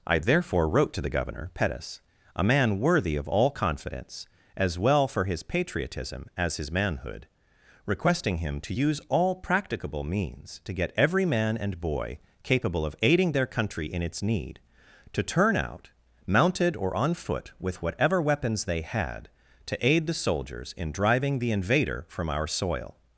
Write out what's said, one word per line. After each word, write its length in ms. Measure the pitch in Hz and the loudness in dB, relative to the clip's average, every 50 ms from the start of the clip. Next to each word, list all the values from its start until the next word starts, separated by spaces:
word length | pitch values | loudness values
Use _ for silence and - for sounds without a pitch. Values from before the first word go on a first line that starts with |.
| _ | _
I 120 | 85 85 82 | 2 2 2
therefore 500 | 76 107 143 175 175 - - 90 80 78 | 4 4 4 4 2 2 2 2 4 4
wrote 240 | 87 131 151 - - | 4 4 2 2 0
to 80 | - | -4
the 80 | 71 71 | -4 -2
Governor, 420 | - 67 64 64 55 - 67 85 - | -2 -2 -2 -2 -8 -10 -10 -10 -2
Pettus, 480 | - 113 82 60 60 - - - - _ _ _ _ _ _ _ | -2 -2 -2 -2 -6 -10 -14 -16 -16 _ _ _ _ _ _ _
a 80 | 87 90 | 0 2
man 360 | 104 131 143 131 113 101 95 | 4 4 4 4 2 2 2
worthy 360 | 117 160 180 156 92 85 76 | 2 2 2 2 2 0 -2
of 120 | 73 69 | -2 -2
all 240 | 69 - 101 120 143 | 0 2 2 2 2
confidence, 760 | - - 110 87 78 73 - - - 65 - - - - - _ _ _ _ _ _ | 0 0 -2 -2 -2 -2 -6 -10 -10 -10 -10 -12 -14 -16 -16 _ _ _ _ _ _
as 220 | - 95 92 85 87 | -2 -2 -2 0 0
well 280 | 95 127 147 147 135 | 2 4 4 4 2
for 180 | 127 - 110 95 | 0 0 -2 0
his 180 | 101 90 78 - | 0 -2 -4 -4
patriotism 840 | - - 175 175 - - 80 65 - - 69 - - 65 - - - _ | -4 -4 -4 -4 -4 -4 -6 -6 -6 -6 -8 -8 -8 -8 -10 -12 -10 _
as 200 | - 87 85 - | -2 -2 -2 -2
his 140 | - 76 71 | -4 -6 -2
manhood, 560 | 82 92 104 101 80 62 62 60 50 52 - _ _ _ _ _ _ _ _ - - _ _ | 0 0 0 0 -2 -4 -6 -10 -10 -12 -16 _ _ _ _ _ _ _ _ -20 -20 _ _
requesting 520 | - 101 - - 165 175 - - 110 92 | -4 -4 2 2 2 2 2 0 -2 0
him 220 | 82 85 73 71 73 | 0 -2 -2 -4 -4
to 120 | - - | -4 -4
use 300 | 92 117 139 151 151 143 - _ | -2 0 0 0 0 -2 -4 _
all 260 | 131 156 180 185 180 | 2 2 2 2 0
practicable 680 | 185 - - 180 202 202 - - - - 76 76 73 71 | -4 -2 0 0 0 0 -2 -6 -6 -4 -6 -4 -4 -2
means 560 | 73 90 104 95 64 62 64 - - - - _ | -2 0 -2 -2 -2 -6 -12 -16 -16 -18 -14 _
to 80 | - | -8
get 200 | 92 85 87 - - | -2 -2 -2 0 4
every 280 | - 127 160 180 190 190 | 2 2 4 4 2 2
man 320 | 175 131 110 110 110 113 | 2 2 2 2 0 0
and 240 | 113 101 101 90 85 | -2 -2 -4 -4 -2
boy, 380 | 87 80 76 64 57 57 62 - - _ _ _ | -2 -2 -2 -2 -2 -4 -8 -12 -14 _ _ _
capable 420 | - - 131 123 - 98 85 82 78 | 0 2 2 2 2 0 0 0 0
of 120 | 76 73 - | -2 -2 2
aiding 300 | 110 117 143 175 185 175 | 4 4 4 4 4 2
their 140 | 135 139 131 | 2 0 0
country 400 | - - 120 107 98 - - 78 | 0 0 -2 -2 -2 -2 -4 -4
in 160 | - - 85 | -2 -2 -2
its 200 | 85 85 - - | -2 -2 -2 -2
need, 380 | 104 104 117 90 64 62 - - _ _ _ _ - - - - - - | 0 0 0 0 -2 -6 -10 -14 _ _ _ _ -20 -20 -20 -20 -20 -4
to 100 | - - | -4 -2
turn 340 | 104 - - 160 196 220 208 | -2 0 2 2 4 4 4
out, 340 | 127 67 57 58 - - - _ _ _ _ _ _ _ | 2 -2 -4 -8 -14 -18 -20 _ _ _ _ _ _ _
mounted 500 | - 95 113 147 185 185 - 175 175 156 | 4 6 6 6 6 4 4 2 2 2
or 180 | - 95 92 - | 0 -2 0 0
on 200 | 95 120 160 175 | 2 0 0 0
foot, 380 | - - - 80 64 - - - - | -2 -2 -2 -2 -2 -4 -10 -12 -4
with 240 | - 92 90 - | -4 -4 -4 -2
whatever 380 | - 85 - - 131 156 190 180 | -4 -4 0 2 2 2 4 2
weapons 440 | 143 147 147 143 - 120 110 101 - | 2 2 0 0 0 -2 -2 -2 -2
they 160 | - 85 82 | -2 -2 -2
had, 460 | 78 - - 110 90 65 58 55 - - _ _ _ _ _ _ - | -2 -2 -2 -2 -2 -2 -6 -10 -12 -16 _ _ _ _ _ _ -6
to 200 | - - - 120 | -6 -4 2 2
aid 200 | 127 156 165 160 | 4 4 4 2
the 80 | 156 160 | -2 -4
soldiers 580 | - - 110 85 71 65 62 62 60 62 - - | -2 0 0 0 0 0 -4 -8 -10 -10 -10 -8
in 160 | - 85 78 | -4 -4 -4
driving 480 | 76 90 101 107 120 127 135 139 139 127 | 0 2 4 4 4 4 2 0 0 0
the 100 | 120 120 | 0 2
invader 540 | 110 101 90 92 127 151 120 73 60 62 - _ | 2 0 2 2 2 2 2 0 -2 -6 -8 _
from 200 | - - 87 78 | -6 -4 -2 0
our 180 | 71 76 78 | 0 -2 -2
soil. 520 | 76 - - - 90 78 62 58 - - _ _ _ _ | -2 -2 -2 -2 -2 -2 -4 -6 -10 -14 _ _ _ _